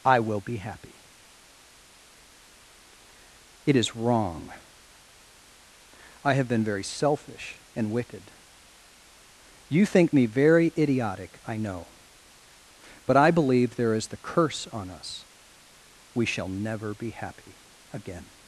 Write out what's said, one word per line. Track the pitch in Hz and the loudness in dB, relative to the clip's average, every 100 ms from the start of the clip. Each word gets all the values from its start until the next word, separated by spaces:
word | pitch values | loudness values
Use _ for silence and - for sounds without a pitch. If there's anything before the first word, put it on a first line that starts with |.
I | 131 127 | 6 4
will | 110 104 | 2 -4
be | 98 117 | -6 -10
happy. | 101 92 - - - - - - - - - - - - - - - - - - - - - - - - - - - - | -10 -14 -20 -20 -20 -20 -20 -20 -20 -20 -20 -20 -20 -20 -20 -20 -20 -20 -20 -20 -20 -20 -20 -20 -20 -20 -20 -20 -20 -4
It | - | 2
is | 135 104 | 2 2
wrong. | 117 117 117 98 80 67 - - - - - - - - - - - - - - - - - | -2 0 2 0 -6 -14 -18 -20 -20 -20 -20 -20 -20 -20 -20 -20 -20 -20 -20 -20 -20 -20 -4
I | 143 | 0
have | 135 123 | 0 2
been | 117 | 0
very | 110 101 | 0 -4
selfish | 98 - 147 147 - - - - - | -8 -2 0 0 -6 -16 -16 -18 -12
and | - 107 | -6 -4
wicked. | 117 120 98 92 - - - - - - - - - - - - - - | -4 -6 -14 -20 -20 -20 -20 -20 -20 -20 -20 -20 -20 -20 -20 -20 -20 -2
You | 147 | 2
think | 208 196 170 | 4 4 6
me | 147 | 4
very | 117 117 151 165 165 160 | 2 4 6 6 4 0
idiotic, | 147 131 110 92 92 - | 0 0 -2 -8 -14 -14
I | - 110 | -10 -6
know, | 107 90 82 - - - - - - - - - - - | -6 -6 -12 -20 -20 -20 -20 -20 -20 -20 -20 -20 -20 -10
but | - 131 | 2 6
I | 151 | 6
believe | 175 135 127 123 | 4 4 2 2
there | - 117 | 0 -2
is | 110 - | -2 -4
the | - | -14
curse | - - 156 - - | -4 0 0 -4 -10
on | 113 92 | -10 -12
us. | 90 - - - - - - - - - - - | -14 -16 -18 -20 -20 -20 -20 -20 -20 -20 -20 -8
We | 120 | -4
shall | 110 - 92 | -4 -4 -6
never | 95 107 110 107 | -6 -6 -6 -8
be | 104 113 | -8 -10
happy | - 90 - - - - - - | -10 -12 -14 -20 -20 -20 -20 -16
again." | 110 101 87 - - | -14 -12 -14 -16 -20